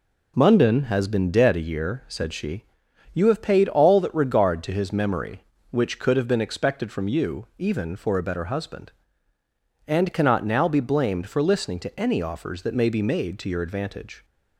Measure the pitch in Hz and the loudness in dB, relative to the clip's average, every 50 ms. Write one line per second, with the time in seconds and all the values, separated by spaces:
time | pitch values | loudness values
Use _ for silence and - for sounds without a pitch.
0 | _ _ _ _ _ _ _ 120 139 190 233 196 131 110 110 139 143 113 104 101 | _ _ _ _ _ _ _ 4 6 6 8 8 6 6 4 2 0 0 -2 -2
1 | 98 101 107 98 92 90 85 110 123 120 87 85 80 82 82 76 80 87 113 131 | 0 0 0 0 0 2 4 4 4 4 4 2 -2 -4 -4 -4 -4 -4 -6 -8
2 | - - - - 85 78 - - - 73 82 107 _ _ _ _ _ _ _ _ | -12 -16 -8 -6 -6 -6 -6 -8 -8 -8 -8 -8 _ _ _ _ _ _ _ _
3 | _ - - 160 190 226 214 208 - - 202 190 196 - - 151 147 175 196 196 | _ -8 -2 2 2 2 2 2 0 2 4 4 4 4 4 4 6 6 6 4
4 | 175 - - 156 143 131 117 113 101 92 85 82 - - 92 101 101 92 104 101 | 2 0 -2 -2 -2 2 2 2 4 4 0 -2 -6 -6 -4 -4 -4 -2 -2 -2
5 | 104 101 95 80 60 52 - - _ _ _ _ _ _ - 120 120 - - - | 0 0 -2 -4 -4 -8 -12 -16 _ _ _ _ _ _ -2 -2 -2 -2 -4 -2
6 | - 131 127 135 123 120 127 113 110 - - - - 139 - - 120 104 - - | 0 0 0 0 0 0 0 0 0 -4 -4 -2 -2 -2 -2 -4 -10 -8 -6 -6
7 | 98 101 123 160 139 87 73 78 113 _ _ - 180 202 202 127 87 80 90 - | -4 -2 -2 -2 -2 -4 -6 -8 -12 _ _ -6 -4 -4 -4 -4 -4 -6 -8 -6
8 | - 113 98 92 87 95 90 87 85 87 127 156 160 - - - - - _ _ | -4 -2 -2 -2 -2 -4 -6 -6 -6 -6 -6 -8 -8 -10 -16 -16 -16 -20 _ _
9 | _ _ _ _ _ _ _ _ _ _ _ _ _ _ _ _ _ - 151 165 | _ _ _ _ _ _ _ _ _ _ _ _ _ _ _ _ _ -2 0 0
10 | 190 175 - - 151 135 117 - - 107 110 127 165 165 151 147 123 123 139 151 | 0 0 0 2 2 4 2 2 0 0 0 0 0 2 0 -2 0 0 -2 0
11 | 139 107 95 87 90 101 - 147 147 180 202 196 - - 90 87 - - _ - | 0 0 -2 -4 -6 -4 -4 -2 0 0 0 -2 -2 -8 -8 -8 -8 -10 _ -4
12 | 208 247 226 110 82 80 82 - - 90 90 90 - 117 - 123 117 117 110 110 | -4 -2 -2 -2 -4 -4 -8 -8 -10 -10 -10 -6 -6 -4 -2 0 0 0 0 0
13 | 104 107 156 185 120 87 90 104 - 98 87 87 85 85 98 98 101 98 - - | -2 0 -2 -2 -4 -6 -8 -8 -6 -6 -4 -4 -4 -4 -6 -6 -6 -6 -8 -12
14 | - - - - _ _ _ _ _ _ _ | -16 -16 -20 -20 _ _ _ _ _ _ _